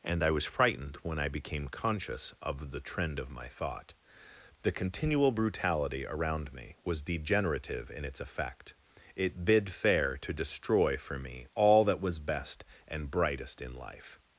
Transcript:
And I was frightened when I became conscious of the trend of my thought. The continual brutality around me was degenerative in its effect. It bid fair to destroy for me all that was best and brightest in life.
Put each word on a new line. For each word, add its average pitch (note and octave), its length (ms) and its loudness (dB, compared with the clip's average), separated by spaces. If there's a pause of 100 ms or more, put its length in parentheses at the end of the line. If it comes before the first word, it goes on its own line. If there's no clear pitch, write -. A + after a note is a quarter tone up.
And E2+ 200 0
I D#2+ 80 6
was D2+ 140 2
frightened D2 540 0
when D#2+ 200 -4
I D2 100 0
became C#2+ 400 -4
conscious - 720 -4
of C#2+ 300 -6
the C#2 80 -6
trend D#2 400 -4
of C2+ 120 -8
my B1 160 -12
thought. - 460 -8 (680)
The G2+ 100 2
continual C#3+ 600 2
brutality E2 760 0
around D#2 480 -2
me B1 300 -14
was E2 180 -2
degenerative D#2 880 0
in C#2+ 160 -8
its B1+ 140 -8
effect. - 540 -8 (420)
It F2+ 280 -2
bid G#2 260 6
fair D#2+ 480 2
to - 160 -6
destroy D#2+ 600 2
for C#2 220 -8
me B1 360 -10
all G#2+ 300 8
that F2+ 180 2
was F2 180 0
best D2 440 -4 (240)
and D2 240 -6
brightest C#2+ 480 0
in B1+ 160 -8
life. G1+ 440 -14 (180)